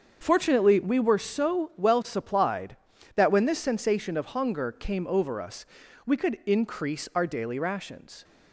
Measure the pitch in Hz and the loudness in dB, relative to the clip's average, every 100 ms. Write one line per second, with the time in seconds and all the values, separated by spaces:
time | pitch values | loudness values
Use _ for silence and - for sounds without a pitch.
0 | _ _ - 359 339 247 202 202 180 254 | _ _ 2 2 4 4 6 6 4 0
1 | 233 202 - - 294 359 320 - 202 240 | 2 0 -2 -2 0 0 -4 0 2 2
2 | - 196 - 196 156 98 95 - _ _ | 0 -8 -2 0 0 0 -8 -16 _ _
3 | - - 175 202 240 320 - 226 220 208 | -6 2 4 6 4 0 -2 -2 0 -2
4 | - 160 - 247 262 156 120 117 - 196 | -2 -4 -4 -4 -4 -2 -6 -6 -4 -4
5 | 170 185 147 110 90 - - - - - | 0 0 0 -6 -8 -14 -20 -20 -20 -16
6 | - 269 359 - - 202 226 - 147 151 | -2 0 0 -2 0 0 0 -4 -6 -6
7 | - 175 175 135 117 127 170 196 - 104 | -4 -2 -2 -2 -4 -4 -4 -6 -10 -18
8 | - - - _ _ | -18 -20 -20 _ _